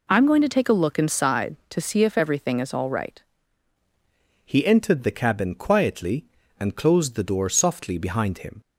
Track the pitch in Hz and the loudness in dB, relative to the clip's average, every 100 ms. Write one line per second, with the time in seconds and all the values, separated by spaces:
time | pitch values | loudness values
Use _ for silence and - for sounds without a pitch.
0 | _ 196 277 302 294 262 247 208 156 - | _ 4 6 4 2 0 2 2 2 0
1 | 156 - 135 120 - 156 _ - - 208 | -2 0 0 0 -4 -10 _ -8 -4 0
2 | 214 - 151 143 - 123 127 131 131 117 | 2 2 -2 -2 -4 -4 -4 -6 -4 -6
3 | - - _ _ _ _ _ _ _ _ | -8 -14 _ _ _ _ _ _ _ _
4 | _ _ _ _ _ 135 185 226 - 160 | _ _ _ _ _ 0 4 2 2 0
5 | 110 - 120 104 92 90 - 208 135 - | 0 -2 -2 0 -4 -6 0 2 2 -2
6 | 87 131 - _ _ _ 101 - 156 175 | -4 -4 -8 _ _ _ -8 0 2 2
7 | 143 117 95 95 95 - 175 - - 90 | 0 -4 -4 -2 0 2 2 0 -8 -6
8 | 87 107 104 90 - 107 _ | -4 -2 -2 -4 -12 -18 _